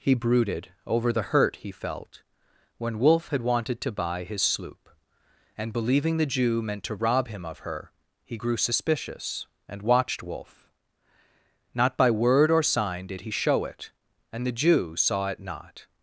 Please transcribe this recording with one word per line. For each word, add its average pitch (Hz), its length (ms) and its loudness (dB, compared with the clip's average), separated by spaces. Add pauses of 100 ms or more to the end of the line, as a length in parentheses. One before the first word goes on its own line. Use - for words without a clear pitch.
He 135 140 4
brooded 117 560 0 (160)
over 117 260 0
the 104 160 -2
hurt 135 280 2
he 101 140 -10
felt - 520 -8 (560)
when 117 180 -4
Wolf 160 300 4
had 131 160 -2
wanted 120 380 -2
to 123 100 -4
buy 90 320 -4
his 98 180 -6
sloop, - 480 -6 (680)
and 110 160 -6
believing 135 460 2
the 151 140 0
Jew 117 300 2
meant 104 220 -6
to 110 100 -6
rob 117 320 2
him 101 180 -8
of 80 140 -8
her, 78 320 -8 (320)
he 117 140 -8
grew 117 180 -2
suspicious - 920 -4 (220)
and 101 160 -10
watched 123 400 2
Wolf. 82 460 -12 (1040)
Not 123 220 2
by 127 140 6
word 123 380 4
or 160 140 4
sign 95 440 -2
did 92 160 -8
he 107 80 -6
show 123 340 2
it, - 260 -10 (400)
and 123 160 -4
the 123 60 0
Jew 117 420 2
saw 98 320 0
it 98 140 -4
not. 82 460 -10 (160)